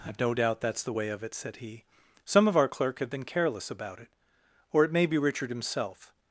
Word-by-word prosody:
"I've 105 - -11
no 120 -1 +2
doubt 115 -2 +1
that's 115 -2 -2
the - - -6
way 110 -1 -3
of 105 +1 -7
it," 115 - -8
said - - -8
he. 115 -2 -14 0.4
"Some 205 +2 +6
of 210 - +2
our 135 - +6
clerk 130 0 -3
have 135 -3 -4
been 135 -2 -7
careless 170 0 -1
about - - -9
it; - - -19 0.6
or 155 0 +7
it 160 - -4
may 170 0 +5
be 160 -2 +1
Richard 140 -2 0
himself. 120 -2 -5
130 Hz, 240 wpm, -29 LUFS, 115-155 Hz, 0.6 s, or